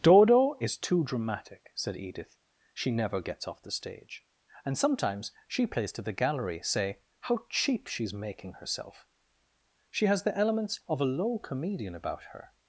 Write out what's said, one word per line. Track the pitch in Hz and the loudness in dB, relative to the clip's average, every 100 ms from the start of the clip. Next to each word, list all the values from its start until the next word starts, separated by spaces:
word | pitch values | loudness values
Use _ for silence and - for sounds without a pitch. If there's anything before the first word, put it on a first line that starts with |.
"Dodo | 160 190 214 240 269 302 | 10 10 10 8 6 0
is | 113 - | -6 -4
too | - 180 | 0 2
dramatic," | 139 123 110 104 - 95 - | 2 -2 -2 -4 -8 -20 -14
said | - - 85 | -8 -6 -6
Edith. | 95 90 80 _ _ _ _ | -8 -10 -12 _ _ _ _
"She | - 131 | -4 -2
never | 117 107 98 | 0 0 -2
gets | 92 85 - | -4 -8 -8
off | 82 | -10
the | - | -10
stage; | - - 98 - - _ _ _ - | -8 -8 -12 -16 -18 _ _ _ -10
and | - 135 | -6 0
sometimes | 294 277 110 101 - _ _ | 0 2 0 -2 -8 _ _
she | - 247 | -2 0
plays | - 101 | 0 -2
to | - | -4
the | 104 | -6
gallery, | 98 131 147 98 82 | 0 0 0 -4 -4
say, | - 113 98 - _ _ | -2 -2 -2 -4 _ _
'How | - - - | -4 -4 -2
cheap | - - 254 - | -2 0 -2 -4
she's | - 107 | -6 -4
making | 101 104 - 92 | -4 -8 -8 -12
herself.' | - - - - - _ _ _ _ _ _ _ _ _ | -12 -8 -8 -8 -16 _ _ _ _ _ _ _ _ _
She | - | 0
has | 202 196 | 2 4
the | 202 196 | 0 2
elements | 214 220 214 - - | 2 2 -2 -8 -4
of | 143 | 0
a | |
low | 135 135 214 233 | 2 2 -2 -2
comedian | - 131 170 185 98 | -4 -4 -2 -4 -4
about | 87 80 76 - | -4 -6 -6 -10
her." | - - _ | -16 -18 _